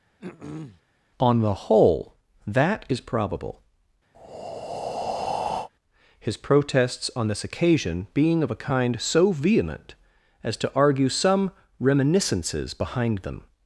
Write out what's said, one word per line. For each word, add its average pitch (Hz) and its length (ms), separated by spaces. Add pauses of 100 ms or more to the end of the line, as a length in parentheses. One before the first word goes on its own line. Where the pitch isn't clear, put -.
(1200)
On 120 220
the 107 120
whole, 117 640 (320)
that 143 400
is 127 140
probable, 95 600 (2500)
his - 180
protests 143 800
on 113 100
this 104 160
occasion 117 720
being 160 280
of 123 80
a - 140
kind 123 360
so 185 320
vehement 143 600 (480)
as 113 160
to - 160
argue 139 340
some 190 420 (300)
reminiscences 131 920
behind 113 440
them. 64 280 (200)